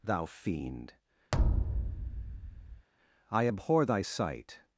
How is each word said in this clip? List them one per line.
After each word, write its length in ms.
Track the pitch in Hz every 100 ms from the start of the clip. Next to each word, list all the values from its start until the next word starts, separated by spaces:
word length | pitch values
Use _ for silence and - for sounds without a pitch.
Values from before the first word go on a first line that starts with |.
thou 220 | 107 92
fiend. 680 | 80 - - 80 65 62 60 - _ _ _ - - - - - - - - - - - - - - - _ _ _ _ _
I 180 | 110 120
abhor 400 | 98 - 160 143
thy 160 | 107
sight. 600 | 95 - 90 62 - - _